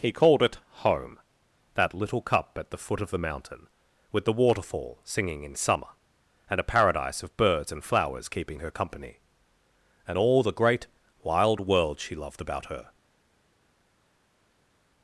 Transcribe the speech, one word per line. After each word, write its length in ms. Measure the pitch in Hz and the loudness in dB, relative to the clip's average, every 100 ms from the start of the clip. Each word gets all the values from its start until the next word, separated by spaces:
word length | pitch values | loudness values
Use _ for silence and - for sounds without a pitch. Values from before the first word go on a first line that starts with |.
He 100 | 120 | -2
called 300 | - 160 139 | 6 6 8
it 160 | 120 - _ - 110 | 4 0 _ -2 0
home, 320 | 76 62 - _ _ _ _ _ | 0 -2 -18 _ _ _ _ _
that 180 | - 87 | 0 0
little 300 | 87 104 123 | 0 -4 -4
cup 340 | - 90 - - | 0 0 0 -12
at 120 | - | -10
the 60 | - | -12
foot 240 | - 98 | -6 -6
of 100 | 101 | -4
the 80 | 90 | -4
mountain, 480 | 82 71 - 60 - _ _ _ _ | -4 -6 -10 -20 -20 _ _ _ _
with 100 | 107 | -2
the 160 | 104 110 | 0 4
waterfall 600 | 123 107 - 78 62 - | 4 2 -2 -8 -8 -14
singing 380 | - - 95 76 | -8 -4 -4 -6
in 120 | 71 | -10
summer, 320 | 69 - 92 - _ _ _ _ _ _ | -4 0 0 -2 _ _ _ _ _ _
and 100 | 92 | -4
a 100 | - | 2
paradise 520 | 123 101 78 67 - | 4 4 2 -4 -8
of 120 | - - | -12 0
birds 340 | 107 80 69 | 2 2 -2
and 100 | 78 | -10
flowers 460 | - 113 76 64 - | -2 0 0 -6 -8
keeping 300 | 95 78 73 | -8 -8 -8
her 120 | 78 | -10
company, 500 | - 95 - 65 - _ _ _ _ _ _ _ _ - | -6 -8 -6 -16 -18 _ _ _ _ _ _ _ _ -6
and 120 | 90 | 0
all 260 | 113 131 | 4 4
the 80 | 110 | 2
great, 360 | 87 117 120 - _ _ _ | 2 2 2 -6 _ _ _
wild 420 | - 82 110 104 | -2 2 2 2
world 360 | 95 92 78 73 | 2 2 2 -4
she 140 | - | -10
loved 260 | 82 71 - | -10 -10 -10
about 240 | 76 71 | -8 -8
her. 240 | - 67 - _ _ _ _ _ _ _ _ _ _ _ _ _ _ _ _ _ _ _ _ _ | -8 -12 -12 _ _ _ _ _ _ _ _ _ _ _ _ _ _ _ _ _ _ _ _ _